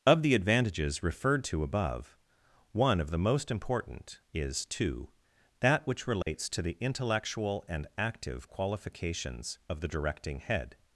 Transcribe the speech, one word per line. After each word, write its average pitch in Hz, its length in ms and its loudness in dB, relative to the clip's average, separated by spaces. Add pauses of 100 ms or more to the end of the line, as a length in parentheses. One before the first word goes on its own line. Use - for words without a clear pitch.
Of 160 160 8
the 151 100 6
advantages 98 680 2
referred 127 420 0
to 78 160 0
above 71 560 -2 (540)
one 113 280 4
of 76 120 0
the 85 80 0
most 123 320 2
important - 680 -4 (140)
is 69 320 -4
(two) 67 460 -4 (480)
that 143 260 4
which 127 220 -4
relates 92 420 -2
to - 140 -4
the 85 160 -2
intellectual 110 880 -2
and 78 180 -4 (140)
active 98 480 -6
qualifications 85 1120 -6 (100)
of 78 100 -4
the 76 80 -4
directing 73 520 -2
head. 76 360 -4 (200)